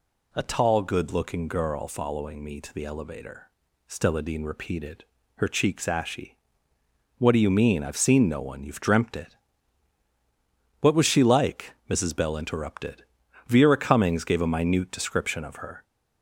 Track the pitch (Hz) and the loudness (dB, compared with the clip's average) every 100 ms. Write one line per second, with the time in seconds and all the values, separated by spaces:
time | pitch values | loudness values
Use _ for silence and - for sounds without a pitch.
0 | _ _ _ 120 - - 120 110 92 92 | _ _ _ -8 -6 0 2 2 2 -2
1 | 76 90 82 87 80 90 80 73 69 - | 0 -4 -4 -6 -4 -4 -4 -4 -8 -8
2 | 73 73 73 76 73 71 - - 73 76 | -6 -6 -8 -10 -12 -12 -12 -10 -8 -10
3 | 76 82 - - - _ _ _ _ - | -12 -14 -16 -18 -20 _ _ _ _ -2
4 | 92 80 76 78 76 73 - 85 73 80 | 0 0 -4 -6 -6 -8 -6 -6 -8 -16
5 | _ _ _ - 98 - 107 - - 82 | _ _ _ -6 -4 0 -2 -2 -4 -4
6 | - - 71 _ _ _ _ _ _ _ | -4 -12 -16 _ _ _ _ _ _ _
7 | _ _ 120 117 104 95 117 87 71 - | _ _ 4 6 4 4 4 2 -4 -2
8 | - 135 98 71 65 67 69 - - 107 | 4 4 4 0 -8 -12 -12 -6 2 2
9 | 113 78 - _ _ _ _ _ _ _ | 2 -8 -14 _ _ _ _ _ _ _
10 | _ _ _ _ _ _ _ _ 147 156 | _ _ _ _ _ _ _ _ 2 4
11 | 147 147 120 127 104 - - _ - 90 | 4 4 6 6 2 -4 -20 _ -6 -2
12 | 87 76 80 78 78 80 71 - 71 - | -2 -2 -4 -4 -6 -8 -8 -10 -14 -14
13 | _ _ _ - - 120 147 139 - 127 | _ _ _ -20 2 6 6 4 4 4
14 | 90 82 - 85 82 82 87 92 92 - | 4 0 0 0 0 0 2 0 -2 -8
15 | - 90 - - 73 69 - 90 _ _ | -4 -4 -4 -8 -12 -14 -16 -16 _ _
16 | _ _ | _ _